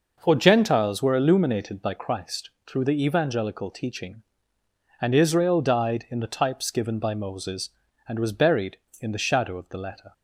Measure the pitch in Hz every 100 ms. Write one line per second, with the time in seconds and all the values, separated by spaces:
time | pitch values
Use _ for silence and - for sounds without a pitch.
0 | _ _ - 147 180 220 220 127 104 101
1 | 135 131 143 190 156 104 - 95 101 95
2 | - 113 - - - _ - 135 127 147
3 | 143 165 147 117 107 - 98 - - -
4 | 90 110 _ _ _ _ _ _ _ _
5 | 123 135 160 170 175 175 131 120 117 117
6 | - 120 113 - 135 131 - - 113 110
7 | 110 107 98 95 95 92 - _ _ _
8 | - 117 113 104 156 135 95 - _ -
9 | 113 104 - 135 113 92 87 92 98 -
10 | 95 _